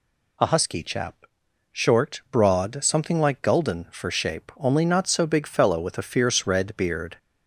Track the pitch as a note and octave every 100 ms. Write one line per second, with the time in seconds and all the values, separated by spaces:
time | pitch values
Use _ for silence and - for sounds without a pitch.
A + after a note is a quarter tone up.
0 | _ _ _ _ A2+ D#3+ - F2 - -
1 | E2+ - _ _ _ _ _ - - A#2
2 | C#3+ - _ A#2+ G2+ F#2 G2 C#3 - D#3+
3 | D3+ E3 D3 B2+ - C3+ D3 E2+ F2 -
4 | F2+ - F2 D#2+ - - C3 C#3+ E3+ F3
5 | - - D#3+ D#3 D3 - A#2 E2 F2+ -
6 | - C3 B2 - - F#2 F#2+ - F2+ E2
7 | E2+ - _ _